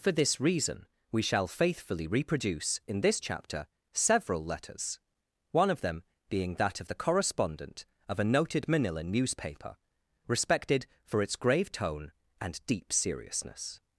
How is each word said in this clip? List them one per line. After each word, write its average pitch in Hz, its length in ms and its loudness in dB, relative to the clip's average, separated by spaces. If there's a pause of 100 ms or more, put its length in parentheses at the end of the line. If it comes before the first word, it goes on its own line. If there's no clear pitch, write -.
For 196 100 2
this 156 280 2
reason 139 480 0 (240)
we 113 100 2
shall 101 240 2
faithfully 95 600 -2
reproduce 110 800 0
in 101 140 -2
this 214 180 2
chapter - 480 -6 (260)
several 95 500 2
letters, - 560 -6 (520)
one 185 180 4
of 175 120 -2
them 82 200 -4 (260)
being 90 280 -2
that 101 260 0
of 95 80 -12
the - 80 -6
correspondent 101 920 0 (220)
of 101 100 -2
a 107 60 2
noted 135 420 2
Manila 101 380 2
newspaper, 95 720 -2 (500)
respected 135 600 2 (180)
for 107 180 0
its - 140 0
grave 147 340 2
tone 76 440 -6 (260)
and - 260 -6
deep - 280 -2
seriousness. - 880 -4 (160)